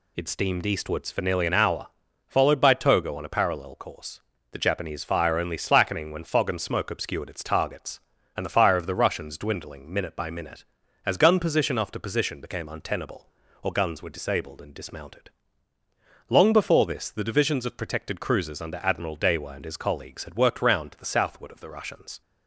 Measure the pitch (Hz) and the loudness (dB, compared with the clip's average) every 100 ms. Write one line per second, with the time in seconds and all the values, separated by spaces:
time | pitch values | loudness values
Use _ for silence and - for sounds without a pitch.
0 | _ - 85 - 98 90 98 98 - 82 | _ -8 -8 -2 -2 0 0 -2 -2 -4
1 | - - 92 92 85 92 107 82 - _ | -2 -4 0 2 2 4 4 2 -6 _
2 | _ _ _ 135 135 143 139 131 143 101 | _ _ _ 4 4 6 6 6 4 4
3 | 80 73 78 - 92 78 69 67 - - | 2 -6 -4 -2 0 -2 -8 -12 -14 -12
4 | - - _ _ _ - 92 82 80 73 | -16 -16 _ _ _ -2 0 0 -4 -8
5 | - 92 85 82 87 82 - 139 110 87 | -2 2 2 2 -2 -4 4 4 6 -2
6 | 76 78 - 120 95 87 - 110 - 104 | -6 -10 0 0 0 -4 -2 -2 -2 -8
7 | - 85 73 - - 95 78 - - - | -6 -6 -6 -12 0 2 2 -4 -14 -14
8 | _ _ _ - 92 117 107 92 87 95 | _ _ _ -8 0 4 6 4 0 2
9 | 120 - 78 76 107 98 76 71 69 95 | 2 0 -8 -6 -4 -4 -6 -14 -4 -4
10 | 87 - 82 85 76 - _ _ _ _ | -4 -6 -6 -6 -10 -14 _ _ _ _
11 | - 92 160 180 170 147 - 120 101 - | -4 4 6 6 2 0 0 -2 -2 -6
12 | 101 107 - 87 - 92 78 80 - 98 | -2 -2 -2 -6 -8 -8 -6 -10 -4 -4
13 | 76 - _ _ _ _ 101 92 92 78 | -4 -12 _ _ _ _ -2 0 -2 -2
14 | 82 - - 98 69 71 73 71 - 80 | -10 -8 -2 -2 -4 -14 -16 -14 -12 -12
15 | 73 - - _ _ _ _ _ _ _ | -14 -16 -20 _ _ _ _ _ _ _
16 | _ _ _ 123 196 214 - 156 92 76 | _ _ _ 6 8 4 6 4 4 -2
17 | - - 104 120 143 143 117 - 110 120 | -6 -6 0 2 2 0 -2 -6 -6 -6
18 | - 95 - 117 78 76 80 82 95 92 | -4 -8 0 0 0 -6 -8 -2 -2 -2
19 | 82 78 98 82 71 69 80 - 104 80 | -4 0 0 0 -2 -10 -10 -4 -2 -2
20 | 67 - - 90 123 - 120 95 76 - | -6 -14 -10 2 2 4 2 2 0 -12
21 | - 120 92 - - 78 80 76 - - | -2 0 0 -4 -16 -14 -14 -12 -12 -14
22 | - - _ _ | -18 -20 _ _